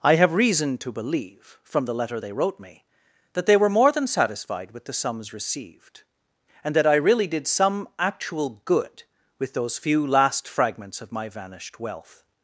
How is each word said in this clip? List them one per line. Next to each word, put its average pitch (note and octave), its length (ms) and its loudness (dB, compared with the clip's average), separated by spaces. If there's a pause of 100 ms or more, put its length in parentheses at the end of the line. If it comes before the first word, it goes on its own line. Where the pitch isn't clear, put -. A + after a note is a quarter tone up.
I D3 120 6
have D#3+ 180 4
reason D#3 460 0
to B2+ 120 -8
believe, A2+ 720 -8
from C#3 220 -2
the A#2+ 80 -4
letter A#2 260 -4
they G#2 140 -8
wrote D#3+ 280 -2
me, F#2 260 -20 (480)
that F3+ 120 -4
they G#3 120 8
were G#3 120 4
more A#3 220 6
than C#4+ 160 -2
satisfied G#2 640 -2
with A2+ 140 -16
the C3 80 -10
sums A2+ 400 -6
received, G2+ 720 -12 (600)
and D3 120 -4
that D#3 120 6
I D3+ 80 6
really G3 320 4
did D3+ 200 -4
some G3 400 0 (120)
actual D#3 640 -4
good - 400 0 (360)
with C3+ 140 -4
those A#2+ 240 -2
few D3+ 280 0
last C3+ 420 2
fragments G#2+ 540 -4
of A2 100 -16
my A2 160 -6
vanished F#2+ 520 -14
wealth. G#2 440 -12 (200)